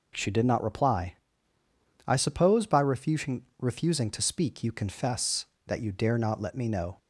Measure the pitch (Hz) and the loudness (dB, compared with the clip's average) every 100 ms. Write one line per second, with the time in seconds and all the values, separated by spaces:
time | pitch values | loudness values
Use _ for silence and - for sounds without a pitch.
0 | _ - - 110 123 117 107 - 139 98 | _ -6 0 2 4 2 0 0 2 2
1 | 87 - _ _ _ _ _ _ _ _ | -4 -10 _ _ _ _ _ _ _ _
2 | - 135 - - 180 226 214 143 143 131 | -2 0 0 2 4 4 4 2 4 0
3 | - 156 - 127 - _ 127 - 165 165 | -2 -2 -2 -6 -8 _ -4 0 -2 0
4 | 107 - - - 151 - 117 - 101 - | -2 -2 -4 0 -4 -2 -6 -2 -4 -2
5 | 131 117 - - - _ - - 110 95 | -4 -2 -2 -4 -6 _ -6 -4 -4 0
6 | 113 117 110 107 101 127 117 101 87 - | 0 2 0 -2 -4 -4 -2 -2 -4 -8